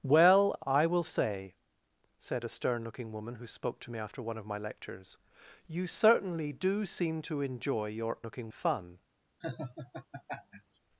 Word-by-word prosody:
"Well, 180 +8 +8
I 140 +4 +5
will 175 +1 +2
say," 100 - -2 0.7
said - - -4
a - - -4
stern 120 -2 -1
looking 115 0 -8
woman 110 +3 -7
who 120 +1 -11
spoke 115 - -5
to 120 - -9
me 115 - -5
after 110 +5 -7
one 115 -2 -4
of 110 -2 -10
my 105 -1 -3
lectures, 105 -3 -9 0.5
"you 175 +3 -3
certainly 180 -7 +4
do 195 +8 0
seem 160 -3 -1
to 155 -2 -3
enjoy 125 -5 -2
your 115 +1 -3
looking 115 0 -8
fun." 90 -5 -2
125 Hz, 145 wpm, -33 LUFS, 110-165 Hz, 0.7 s, Well